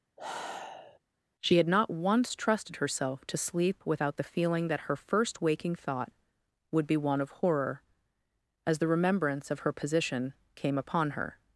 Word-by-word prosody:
She 175 - +6
had 170 -1 +6
not 215 +5 +5
once 200 +9 +2
trusted 210 -7 0
herself 135 -1 -2
to - - -4
sleep 175 +4 0
without 145 -2 0
the - - -2
feeling 170 +1 0
that 150 -1 0
her 145 0 -2
first 210 +9 0
waking 165 +2 0
thought 130 -6 -4 0.6
would 160 -2 +2
be 155 - +3
one 140 -2 +1
of 140 - -3
horror, 155 -8 0 0.8
as 160 -2 +2
the 165 - +2
remembrance 165 -5 +2
of 145 - -3
her 150 - 0
position 145 -4 -1 0.2
came 140 -1 -1
upon 155 +2 0
her. - - -6
160 Hz, 155 wpm, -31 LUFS, 145-175 Hz, 0.8 s, She